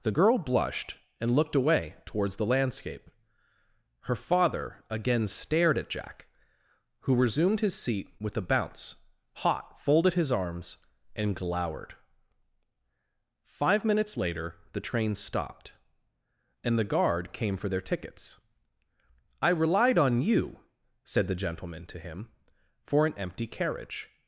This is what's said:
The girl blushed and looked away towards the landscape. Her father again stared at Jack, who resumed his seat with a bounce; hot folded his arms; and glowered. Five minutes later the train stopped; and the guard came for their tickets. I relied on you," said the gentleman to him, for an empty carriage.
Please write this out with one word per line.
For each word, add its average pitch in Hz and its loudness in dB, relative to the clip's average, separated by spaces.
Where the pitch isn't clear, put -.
The 110 0
girl 185 4
blushed 123 -2
and 117 0
looked 147 2
away 127 2
towards 101 0
the 107 0
landscape. 127 -2
Her 123 -2
father 113 0
again 113 0
stared 160 0
at 85 -4
Jack, - -12
who 131 2
resumed 139 2
his 101 0
seat - -2
with 104 -4
a 107 0
bounce; - -4
hot - -2
folded 165 4
his 156 0
arms; 87 -2
and 104 0
glowered. 87 -4
Five 190 0
minutes 214 0
later 85 -2
the 101 -2
train 110 0
stopped; - -6
and 117 2
the 107 2
guard 107 0
came 101 -2
for 101 -6
their 95 -2
tickets. - -6
I 160 2
relied 180 4
on 127 4
you," 175 0
said 98 2
the 92 0
gentleman 85 -6
to - -12
him, 87 -12
for 147 2
an 156 -4
empty 98 -4
carriage. - -8